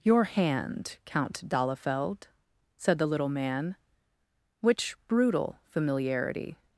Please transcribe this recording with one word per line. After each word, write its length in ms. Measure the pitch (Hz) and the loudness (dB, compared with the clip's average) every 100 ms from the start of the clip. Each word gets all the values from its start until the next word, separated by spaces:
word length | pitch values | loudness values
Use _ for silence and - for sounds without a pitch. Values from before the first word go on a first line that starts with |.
Your 200 | 220 233 | 6 4
hand, 720 | 196 202 165 135 - - - - | 4 2 2 0 -2 -8 -10 -16
Count 420 | - 160 135 - 151 | -4 -2 -2 -6 -4
d'Ahlefeld," 800 | 131 127 135 143 135 151 202 - _ _ _ _ | -2 -2 -2 -4 -4 -4 -8 -14 _ _ _ _
said 220 | _ - 147 | _ 0 2
the 80 | |
little 240 | 156 151 143 | 2 0 0
man, 460 | 139 135 131 165 190 _ _ _ _ _ _ _ _ | -2 -2 -2 -4 -8 _ _ _ _ _ _ _ _
which 340 | 226 240 - - _ | 2 2 -2 -10 _
brutal 500 | 226 247 160 - - | 2 4 2 -2 -8
familiarity. 960 | _ 165 151 139 131 127 - - - - _ | _ -2 0 0 -2 -2 -2 -6 -8 -14 _